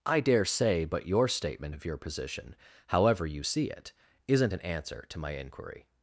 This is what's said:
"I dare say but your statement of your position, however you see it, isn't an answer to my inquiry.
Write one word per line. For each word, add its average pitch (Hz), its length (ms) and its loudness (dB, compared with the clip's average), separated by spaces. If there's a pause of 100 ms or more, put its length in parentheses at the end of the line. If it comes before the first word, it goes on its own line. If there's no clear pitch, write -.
"I 160 140 4
dare 123 260 6
say 92 400 2
but 80 220 -4
your 107 200 4
statement 76 480 -4
of 76 120 -12
your 80 120 -4
position, - 580 -10 (340)
however 92 380 4
you 76 160 -6
see 147 300 -2
it, - 220 -14 (360)
isn't 131 260 4
an 95 100 -4
answer 82 480 -6
to 87 100 -8
my 73 120 -4
inquiry. - 540 -10 (160)